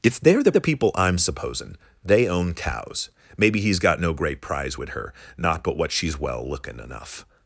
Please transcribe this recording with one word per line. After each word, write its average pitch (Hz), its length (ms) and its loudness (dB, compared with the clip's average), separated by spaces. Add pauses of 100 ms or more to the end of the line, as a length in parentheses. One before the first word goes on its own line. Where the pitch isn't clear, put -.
If 120 160 4
they're 185 220 6
the 254 100 4
the 165 100 2
people 131 360 2
I'm 92 240 2
supposin', - 560 -4 (280)
they 104 240 6
own 87 280 0
cows. - 560 -8 (260)
Maybe 107 240 4
he's 101 180 2
got 87 220 2
no 85 140 0
great 76 260 -2
prize 69 380 -6
wid 69 140 -10
her, - 220 -10 (240)
not 85 280 -2
but - 120 -2
what 80 140 0
she's 78 280 -2
well 64 300 -4
lookin' 64 300 -8
enough. 57 480 -14 (180)